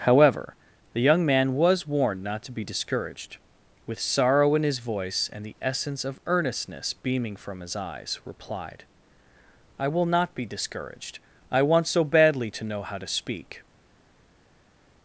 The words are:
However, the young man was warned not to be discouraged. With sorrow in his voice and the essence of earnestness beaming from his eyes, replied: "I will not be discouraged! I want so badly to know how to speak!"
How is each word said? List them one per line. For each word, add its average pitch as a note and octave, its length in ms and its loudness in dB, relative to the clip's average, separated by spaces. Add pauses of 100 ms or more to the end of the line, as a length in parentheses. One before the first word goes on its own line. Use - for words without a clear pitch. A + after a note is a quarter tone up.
However, C3 500 6 (400)
the B2 60 0
young D#3 260 4
man C3 260 4
was F3 340 2
warned B2 360 0
not G#2 220 -6
to C3+ 60 -12
be A2+ 140 -6
discouraged. - 720 -6 (480)
With A2+ 140 -8
sorrow C#3+ 560 4
in D#3 80 2
his C#3+ 160 0
voice G2+ 520 -4
and G#2 140 -10
the A2 160 -12
essence C3+ 420 -4
of C3+ 220 -6
earnestness C#3 800 -2
beaming B2 320 -2
from F#2+ 240 -10
his F2 160 -8
eyes, E2 500 -8
replied: - 600 -10 (920)
"I C#3 120 0
will E3+ 180 2
not E3+ 260 2
be - 100 -6
discouraged! - 760 -8 (320)
I C3 100 4
want D#3+ 260 4
so E3+ 160 2
badly D3 460 4
to - 140 -8
know G#2+ 180 -6
how G2 160 -8
to F#2+ 80 -8
speak!" - 560 -6 (1400)